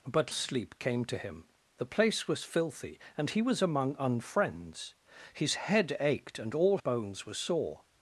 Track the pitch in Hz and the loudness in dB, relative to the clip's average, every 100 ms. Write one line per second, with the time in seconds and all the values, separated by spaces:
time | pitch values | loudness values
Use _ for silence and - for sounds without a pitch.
0 | - 156 151 - - 131 101 - 131 120 | 2 0 0 -2 -2 -2 -4 -4 -2 0
1 | 120 - 101 82 - _ _ _ 127 - | 0 -4 -6 -10 -16 _ _ _ -4 4
2 | 220 - - 151 - 170 165 - - 78 | 4 4 -2 -4 0 0 0 -4 -12 -12
3 | - - 147 214 240 214 185 143 131 147 | -12 -4 0 2 2 2 2 2 0 0
4 | 135 120 - - 135 82 85 - - _ | 0 0 0 0 0 -2 -12 -14 -16 _
5 | _ - - - 151 - - 214 175 147 | _ -20 -18 -4 -2 -2 2 2 2 0
6 | 143 131 - - 110 151 185 190 139 120 | 2 0 -4 -8 -4 2 4 4 2 0
7 | 104 98 - 101 - 170 92 73 _ _ | -2 -8 -8 -8 0 0 0 -6 _ _